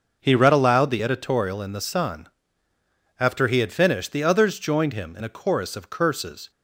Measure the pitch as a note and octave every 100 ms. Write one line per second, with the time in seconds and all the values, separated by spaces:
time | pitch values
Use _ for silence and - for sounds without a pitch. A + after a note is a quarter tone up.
0 | _ _ - B2+ C3+ D3 B2+ B2 C#3+ A2+
1 | A2+ B2+ - B2+ F#2+ G2 G2 G#2 - F3+
2 | C#3+ D#2+ E2 _ _ _ _ _ _ _
3 | _ _ B2+ - C3 B2+ G#2+ - F3+ G#2
4 | - C#3+ D#3 F#3 G#3+ - - D3+ D#3 A2
5 | E2 E2+ A2+ - G3 D3+ F2+ G#2 F2+ -
6 | E3+ - F2 C#2+ - _